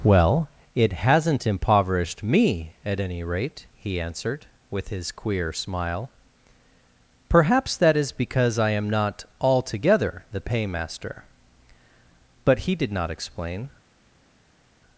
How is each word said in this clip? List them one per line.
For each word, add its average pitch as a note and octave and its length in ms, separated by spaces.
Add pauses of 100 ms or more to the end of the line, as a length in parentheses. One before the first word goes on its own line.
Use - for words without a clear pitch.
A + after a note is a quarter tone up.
"Well, G2+ 460 (240)
it A2+ 200
hasn't C#3+ 520
impoverished F#2 760
me, G#2+ 500 (100)
at G2+ 160
any F2+ 240
rate," F2+ 440 (100)
he F#2 240
answered, A2 460 (220)
with G2 180
his F#2 240
queer F#2 400
smile. F2+ 580 (1200)
"Perhaps F#3 480
that D#3 220
is C#3+ 160
because A#2+ 440
I G#2+ 120
am G#2 200
not G#2+ 360 (160)
altogether B2+ 880
the F#2+ 80
paymaster." G2 880 (1200)
But C3 140
he F#3 160
did B2+ 180
not E2+ 180
explain. F2+ 600 (1300)